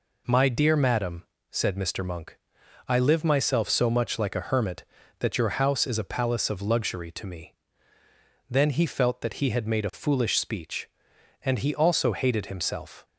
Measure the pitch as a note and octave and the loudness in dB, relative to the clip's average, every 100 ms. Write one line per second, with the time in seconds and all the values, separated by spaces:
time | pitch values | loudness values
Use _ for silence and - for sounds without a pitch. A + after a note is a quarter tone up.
0 | _ _ - B2 C3+ B2 D3+ D3+ C3 A#2 | _ _ 2 4 4 4 2 4 4 2
1 | F#2 F2 _ _ _ - G#2+ F#2+ F#2+ - | 0 -6 _ _ _ -2 -2 0 -2 -2
2 | F#2 F2 E2 - _ _ _ - - B2+ | -4 -4 -8 -18 _ _ _ -20 0 2
3 | B2+ D#3+ D#3+ D3 - B2 G#2+ - A#2+ A#2 | 4 2 2 2 2 0 0 0 2 2
4 | A#2+ - G#2 F#2+ - C3 G2+ F2+ - _ | 0 -2 -2 -2 0 0 0 -4 -14 _
5 | - _ A#2 - A2 - C#3 C#3 - A2 | -20 _ -2 0 -2 2 0 0 -2 -4
6 | - - A#2+ A#2+ - F#2+ G2+ A#2 A2 F2+ | -4 -2 -2 -2 -2 -4 0 0 0 -6
7 | E2+ - F#2+ E2+ - _ _ _ _ _ | -8 -8 -10 -10 -14 _ _ _ _ _
8 | _ _ _ _ _ B2+ D3 C3 E3+ - | _ _ _ _ _ 2 2 2 0 2
9 | B2 - A#2 - C3+ A#2+ A2 A2 G2+ - | 0 0 -6 -2 0 0 0 0 -2 -4
10 | D3 C3+ A2+ - - G2 D#2 - - _ | 0 0 2 0 -2 -6 -6 -10 -10 _
11 | _ _ _ _ C3+ B2 C#3 D3+ E3 E3 | _ _ _ _ -2 0 -2 2 2 2
12 | B2+ G2+ C3 A2 - F#2+ - E2+ D#2 - | 0 0 0 0 -4 -6 -4 -6 -10 -18
13 | _ | _